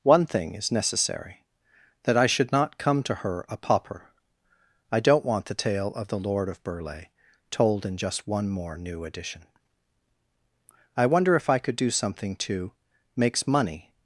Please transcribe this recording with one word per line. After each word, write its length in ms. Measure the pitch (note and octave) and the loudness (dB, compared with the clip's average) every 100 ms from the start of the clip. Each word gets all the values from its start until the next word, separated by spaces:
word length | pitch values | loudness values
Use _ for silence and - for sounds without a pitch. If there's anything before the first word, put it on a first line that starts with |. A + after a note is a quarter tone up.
One 220 | - E3 | 8 6
thing 300 | E3 G#2 E2 | 6 -2 -4
is 160 | F2+ - | -6 -2
necessary, 720 | A2+ - - - - - - _ _ _ _ _ _ | -2 0 -2 -2 -4 -10 -18 _ _ _ _ _ _
that 140 | - A#2 | 2 4
I 80 | |
should 260 | B2 - B2+ | 4 2 2
not 280 | C#3 D3 - | 2 0 -2
come 240 | D3 C#3+ | 0 0
to 120 | C3 | 0
her 300 | F#2+ G2+ F2 - | -4 -2 -4 -8
a 80 | A2+ | -10
pauper. 520 | - G#2 - - - _ _ _ _ _ _ _ _ | 2 2 2 -14 -16 _ _ _ _ _ _ _ _
I 80 | A2+ | 2
don't 260 | C#3 D3 | 4 4
want 200 | B2+ G#2+ | 2 -2
the 80 | - | -2
tale 400 | G2+ A2+ G2 G2+ | -4 -2 -2 -4
of 120 | - G#2 | -6 -6
the 100 | G#2 | -4
Lord 300 | G2+ G2+ F#2+ | -2 -2 -2
of 140 | E2+ | -6
Burleigh 440 | - E2+ D#2 D2+ E2 _ _ _ _ | -8 -8 -10 -12 -16 _ _ _ _
told 340 | - A2+ G#2 | 2 2 2
in 120 | G2+ F#2 | -4 -4
just 300 | F#2+ - - | -4 -6 -4
one 220 | G#2 G2+ | -2 -2
more 280 | F#2+ E2+ E2 | -4 -6 -8
new 280 | F2 E2+ | -8 -8
edition. 380 | D#2+ E2+ E2 E2 D#2+ _ _ _ _ _ _ _ _ _ _ _ _ _ _ - | -8 -10 -12 -14 _ _ _ _ _ _ _ _ _ _ _ _ _ _ _ 0
I 80 | |
wonder 300 | B2 E3+ F#3 | 2 4 4
if 140 | E3 - | 2 2
I 100 | C3 | 0
could 160 | - | 0
do 160 | B2+ B2 | -2 0
something 440 | - G#2 F#2 G2+ F#2+ | 0 -2 -4 -8 -6
to 340 | - F#2+ F2+ _ _ _ _ | -4 -4 -4 _ _ _ _
makes 300 | - A#2+ - | 0 0 0
money 460 | - C#3+ G#2 D2+ _ _ | 0 0 0 -6 _ _